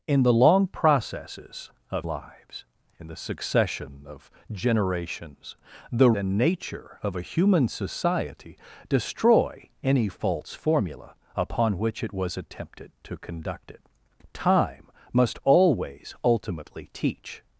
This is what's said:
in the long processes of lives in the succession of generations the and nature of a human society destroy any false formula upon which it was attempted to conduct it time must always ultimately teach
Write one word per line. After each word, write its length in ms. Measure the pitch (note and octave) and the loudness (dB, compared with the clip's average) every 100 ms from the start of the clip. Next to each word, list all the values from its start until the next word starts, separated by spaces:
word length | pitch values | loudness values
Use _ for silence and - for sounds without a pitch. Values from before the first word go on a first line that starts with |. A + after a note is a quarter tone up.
| - | 2
in 160 | C#3 | 2
the 100 | B2 | 4
long 340 | A#2 C3+ F#3+ F#3+ | 6 6 6 0
processes 1040 | - D#3 C#3 - D#2 - - - - - _ _ | 2 2 2 0 -10 -12 -16 -16 -18 -18 _ _
of 160 | F#2 | -6
lives 600 | E2 D2+ C#2+ - _ - - _ _ _ | -4 -6 -8 -20 _ -20 -20 _ _ _
in 80 | D#2+ | -14
the 80 | E2 | -12
succession 880 | - F#2 - B2 G2+ - D2 C#2 C#2+ | -8 -8 0 2 2 -2 -10 -12 -14
of 240 | D2 - _ - | -16 -18 _ -12
generations 1040 | G2 A2+ A2+ F#2+ F2+ E2+ - D#2+ D2 - - - - - | -4 0 2 2 -2 -4 -10 -14 -16 -20 -20 -20 -20 -8
the 200 | A#2 B2+ | 4 4
and 240 | G#2 G2 G2 | 4 0 2
nature 640 | C#3 F#3 - - - - | 2 0 -8 -12 -14 -6
of 140 | G#2 F2+ | -6 -4
a 60 | |
human 460 | E2+ - G3+ F3+ B2 | -4 0 4 4 2
society 880 | - G2 - E3+ F3+ D2+ - E2 - - - - | 0 -6 -2 -2 -2 -4 -10 -18 -20 -20 -20 0
destroy 800 | C3 - - - G#3 D2 - - _ | 0 0 0 4 4 2 -6 -20 _
any 260 | C3+ C3+ G#2+ | 0 2 2
false 460 | - G2+ E2 - | -2 -2 -2 -6
formula 640 | - D3+ D#3+ F#2 C2 G#1+ - _ - | -4 0 2 0 -6 -16 -20 _ -4
upon 420 | F#2 - A2+ F#2 | -2 0 0 2
which 260 | A2+ - | -2 -2
it 100 | G#2+ | -6
was 240 | F#2+ F#2 - | -2 -4 -4
attempted 540 | - - E2+ - E2 _ | -10 -12 -12 -14 -20 _
to 160 | - F2 | -12 -10
conduct 540 | - E2 D#2+ F2 - | -8 -8 -6 -8 -14
it 100 | - _ _ _ _ - | -20 _ _ _ _ -20
time 560 | - F3 F#3+ F2 C2+ - _ - | -4 2 2 2 -4 -20 _ 0
must 260 | B2 B2 - | 2 2 2
always 720 | C3+ D#3 F#3 G2+ D2+ C#2 - - | 2 4 4 2 -4 -8 -18 -4
ultimately 680 | B2 A#2 - D#2+ D2+ - - | 0 0 -2 -8 -8 -14 -14
teach 520 | - B2+ - - - _ | -4 -4 -4 -14 -16 _